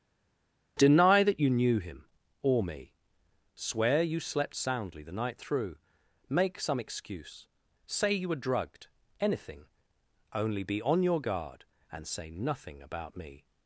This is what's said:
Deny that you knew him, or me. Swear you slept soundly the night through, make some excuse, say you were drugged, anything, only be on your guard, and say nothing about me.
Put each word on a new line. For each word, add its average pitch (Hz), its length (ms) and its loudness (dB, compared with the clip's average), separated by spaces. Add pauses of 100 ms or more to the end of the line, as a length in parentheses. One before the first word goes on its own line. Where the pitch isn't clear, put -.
(760)
Deny 180 460 8
that 196 160 2
you 139 100 4
knew 120 300 4
him, 78 240 -12 (400)
or 127 180 4
me. 76 320 -8 (640)
Swear 120 480 0
you 165 160 -2
slept - 340 -4
soundly 107 480 -4
the 76 100 -12
night 117 240 -4
through, 107 400 -4 (540)
make 180 300 0
some 139 180 -2
excuse, - 720 -10 (380)
say 208 260 -2
you 185 160 -2
were 165 80 0
drugged, 120 520 -4 (300)
anything, 135 460 -4 (720)
only 107 280 0
be 101 200 -2
on 160 200 2
your 175 160 2
guard, 87 460 -4 (260)
and 80 160 -10
say 80 220 -8
nothing 82 540 -8
about 82 340 -10
me. 71 300 -14 (180)